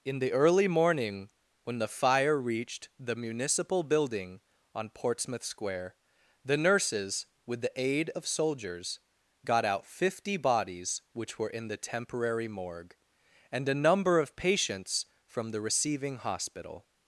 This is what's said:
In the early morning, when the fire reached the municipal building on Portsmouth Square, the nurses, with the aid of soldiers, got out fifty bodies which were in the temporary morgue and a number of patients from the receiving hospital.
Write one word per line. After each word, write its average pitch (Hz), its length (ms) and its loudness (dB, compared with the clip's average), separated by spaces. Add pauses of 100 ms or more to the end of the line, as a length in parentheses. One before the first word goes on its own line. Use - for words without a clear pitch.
In 135 140 -4
the 127 160 0
early 175 340 6
morning, 147 600 2 (340)
when 120 140 -6
the 110 100 0
fire 135 520 4
reached 120 580 -4
the 117 180 -4
municipal 123 680 -2
building 117 580 0 (320)
on 110 160 -6
Portsmouth 120 540 -4
Square, 92 520 -6 (500)
the 139 120 2
nurses, 151 720 2 (180)
with 120 160 -4
the 120 140 -2
aid 139 360 0
of 170 140 -8
soldiers, 110 760 -4 (440)
got 117 200 2
out 98 200 0
fifty 190 520 -2
bodies 101 640 0 (120)
which 113 240 -8
were 110 120 -2
in 113 180 -8
the 104 80 -4
temporary 117 720 -4
morgue 90 480 -10 (560)
and 135 160 -2
a 139 80 2
number 170 460 6
of - 160 -4
patients 143 680 -2 (200)
from 113 260 -6
the 110 80 -4
receiving 135 560 -2
hospital. 87 720 -8 (240)